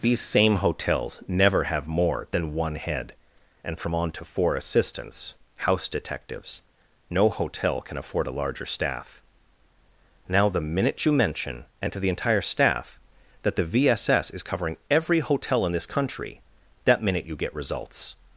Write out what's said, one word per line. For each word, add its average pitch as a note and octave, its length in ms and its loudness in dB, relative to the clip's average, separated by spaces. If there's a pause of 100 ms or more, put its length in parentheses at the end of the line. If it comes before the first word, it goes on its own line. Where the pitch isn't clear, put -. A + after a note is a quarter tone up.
These A#2 200 4
same G#2+ 360 6
hotels E2 680 0
never F#2+ 380 4
have D2+ 220 -2
more D#2+ 440 0
than D#2+ 240 -2
one D#2+ 180 -2
head, D2 400 -6 (520)
and F2 120 -6
from E2+ 160 -4
on E2+ 200 0
to - 100 -12
four E2+ 320 0
assistants, - 800 0 (220)
house - 320 0
detectives. - 720 -8 (480)
No F#2+ 200 4
hotel D#2+ 520 -2
can - 160 -10
afford D#2 280 -2
a C2+ 120 -6
larger C#2 280 -4
staff. - 560 -6 (1080)
Now G2 180 4
the F2+ 140 0
minute E2+ 440 0
you D3+ 80 4
mention, D#2 520 -2 (180)
and F2 100 -4
to G2+ 60 -8
the F#2+ 120 0
entire G#2 320 0
staff, - 580 -2 (420)
that G2+ 140 0
the F#2 80 2
V B2 260 4
S A2+ 180 2
S A2 220 2
is F2+ 140 -6
covering E2+ 340 -4 (100)
every E3 300 2
hotel B2+ 480 0
in F2 60 2
this E2+ 160 0
country, - 540 -4 (420)
that B2 180 4
minute F#2 240 0
you D#2+ 100 -6
get D#2 180 -4
results. C#2 640 -4 (180)